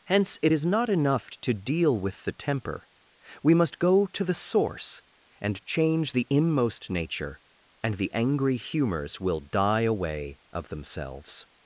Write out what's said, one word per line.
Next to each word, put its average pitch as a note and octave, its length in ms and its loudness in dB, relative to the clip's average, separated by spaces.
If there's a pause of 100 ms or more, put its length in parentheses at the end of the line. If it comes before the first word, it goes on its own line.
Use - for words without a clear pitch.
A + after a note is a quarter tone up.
Hence G3 360 2
it D#3 100 4
is D#3 160 2
not A3 240 2
enough C#3+ 400 2 (120)
to B2 120 0
deal B2 460 2
with F#2+ 240 -4
the F#2+ 80 -2
Temper. - 560 -6 (560)
We D#3 100 6
must E3+ 260 2
go F#3+ 260 4
to - 180 -6
the F3 100 -2
source, - 680 -2 (400)
and G#2 240 -4
change D#3+ 460 0
the B2+ 180 0
inmost C#3+ 600 2
nature, D#2 500 -4 (440)
and A2 120 0
the F#2 180 -2
angry C3+ 420 0
humors G#2+ 640 -2
will F2+ 200 0
die G2+ 420 0
away D#2+ 580 -2 (140)
of E2+ 160 -8
themselves. C#2 760 -8 (180)